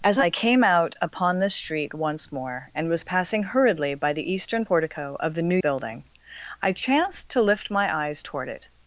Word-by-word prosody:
As 205 +1 +5
I 175 - +4
came 240 +7 +4
out 170 -5 +4
upon 180 +2 -1
the 195 +1 +1
street 155 -6 0
once 155 0 -2
more, 130 -2 -8
and 160 +2 -3
was 170 0 +3
passing 185 +4 0
hurriedly 200 - +1
by 145 +1 -1
the 155 +4 -4
eastern 225 +4 -2
portico 160 -7 -2
of 160 -1 -3
the 165 - -3
New 180 +2 +1
Building, 130 -7 -4 0.6
I 190 - +1
chanced 300 - +2
to 250 - +2
lift 210 -1 +1
my 200 -7 0
eyes 150 - -4
toward - - -7
it. - - -12
170 Hz, 195 wpm, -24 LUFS, 150-200 Hz, 0.6 s, As